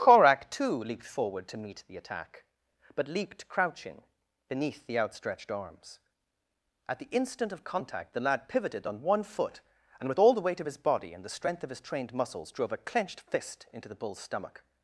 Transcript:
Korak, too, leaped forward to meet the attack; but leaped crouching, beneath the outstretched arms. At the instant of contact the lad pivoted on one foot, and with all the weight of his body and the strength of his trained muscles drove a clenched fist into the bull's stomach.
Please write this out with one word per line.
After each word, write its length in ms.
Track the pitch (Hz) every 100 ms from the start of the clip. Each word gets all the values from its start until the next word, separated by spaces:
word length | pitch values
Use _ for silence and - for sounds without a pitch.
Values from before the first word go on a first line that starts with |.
Korak, 480 | - 240 147 135 -
too, 340 | - 269 143
leaped 220 | 110 113
forward 420 | - - 110 95 92
to 100 | 113
meet 240 | 107 95 -
the 80 |
attack; 500 | 90 - 87 80 - _ _ _ _ _
but 120 | - 135
leaped 400 | 175 185 - -
crouching, 540 | - 180 - - - _ _ _ _ _
beneath 380 | 131 147 - -
the 100 | 117
outstretched 540 | 110 - 110 95 -
arms. 480 | 101 92 80 - - _ _ _ _ _ _ _ _ -
At 80 | 160
the 100 | 135
instant 400 | 240 254 - 214
of 120 | 180
contact 500 | - - 202 90 85
the 120 | 123
lad 220 | 131 131 -
pivoted 400 | 254 185 107 -
on 160 | 104
one 180 | 151 208
foot, 400 | 208 - 104 - _ _ _ -
and 100 | 131
with 80 | 143
all 160 | 220
the 80 | 233
weight 180 | 180 175
of 60 |
his 140 | 151 131
body 340 | 151 120 87
and 100 | 87
the 140 | 98 -
strength 280 | 170 175
of 60 | 139
his 120 | 123
trained 320 | - 147 120
muscles 360 | 127 120 92 78
drove 220 | - 110
a 60 | 110
clenched 420 | - 240 190 -
fist 460 | - 147 - - -
into 160 | 117 104
the 60 | 104
bull's 240 | 110 95
stomach. 440 | - 110 87 - _ _